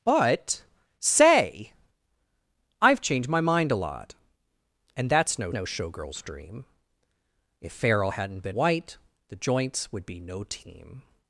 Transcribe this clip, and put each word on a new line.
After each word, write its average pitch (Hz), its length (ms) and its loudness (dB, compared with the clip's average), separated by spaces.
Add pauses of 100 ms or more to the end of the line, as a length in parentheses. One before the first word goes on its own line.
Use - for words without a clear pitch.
But, 226 600 2 (360)
say! 254 720 4 (1080)
I've 254 200 4
changed 127 280 -2
my 165 120 2
mind 165 300 2
a 120 40 4
lot, 73 400 -6 (800)
and 127 140 -4
that's 156 280 2
no 92 140 -4
no 95 140 -4
showgirl's 78 580 -8
dream; 82 440 -14 (960)
If 82 120 -12
Farrell 104 400 2
hadn't 98 300 -8
been 95 160 -8
white, 165 440 -2 (320)
the 101 80 -16
Joints 131 540 -2
would 98 160 -8
be 87 140 -12
no 90 240 -10
team. 82 580 -16 (260)